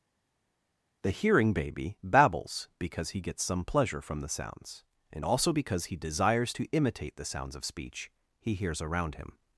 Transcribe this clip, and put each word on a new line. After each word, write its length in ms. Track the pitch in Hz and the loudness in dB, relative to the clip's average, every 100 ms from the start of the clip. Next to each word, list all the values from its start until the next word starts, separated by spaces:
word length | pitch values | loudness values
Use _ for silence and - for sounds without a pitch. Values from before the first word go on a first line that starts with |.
| _ _ _ _ _ _ _ _ _ _ | _ _ _ _ _ _ _ _ _ _
The 80 | 104 | -2
hearing 400 | - 214 180 110 | 2 6 6 6
baby 460 | 85 73 67 71 - | 2 -2 -4 -6 -6
babbles 640 | 95 127 143 85 - - - _ | 4 8 8 4 -6 -10 -10 _
because 320 | 87 - 82 | -6 -4 -4
he 120 | 101 | -4
gets 200 | 87 - | -4 -4
some 240 | - 92 87 | -2 -2 2
pleasure 360 | 147 117 73 | 2 2 -2
from 180 | - 76 | -6 -6
the 80 | 76 | -4
sounds, 560 | - 58 - - - _ _ _ | -6 -8 -10 -16 -18 _ _ _
and 140 | 76 | -6
also 300 | 76 127 175 | 0 2 2
because 360 | 156 135 87 - | 0 0 -2 -2
he 100 | 80 | -6
desires 580 | 80 78 98 117 120 | -4 2 4 4 0
to 160 | - 120 | -4 0
imitate 440 | 156 135 - 73 - | 2 2 0 -10 -8
the 80 | |
sounds 320 | 73 69 67 62 | -8 -6 -8 -8
of 80 | |
speech 480 | - - 64 - - _ _ _ | -8 -8 -10 -10 -14 _ _ _
he 140 | 113 | -4
hears 260 | 95 95 78 | -2 -2 -2
around 360 | 78 87 82 73 | -2 -2 -2 -6
him. 220 | - - _ | -14 -16 _